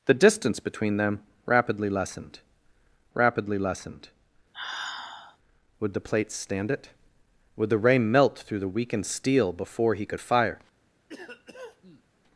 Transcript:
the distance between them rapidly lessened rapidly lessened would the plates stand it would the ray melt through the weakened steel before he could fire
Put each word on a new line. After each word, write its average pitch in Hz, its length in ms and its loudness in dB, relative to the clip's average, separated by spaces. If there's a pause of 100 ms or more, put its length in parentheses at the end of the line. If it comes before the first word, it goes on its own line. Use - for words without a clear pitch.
the 135 80 6
distance 151 460 4
between 104 380 -2
them 104 240 0 (240)
rapidly 110 440 2
lessened 87 500 -6 (760)
rapidly 110 440 0
lessened 87 500 -6 (1700)
would 104 140 -4
the 107 80 -4
plates - 340 -2
stand 101 360 -6
it - 180 -6 (680)
would 107 140 -2
the 113 80 4
ray 123 220 6
melt 120 400 4
through 107 200 -6
the 95 80 -4
weakened 107 380 -4
steel 127 480 0
before 104 400 -2
he 101 140 -4
could - 140 -8
fire 117 420 0 (1700)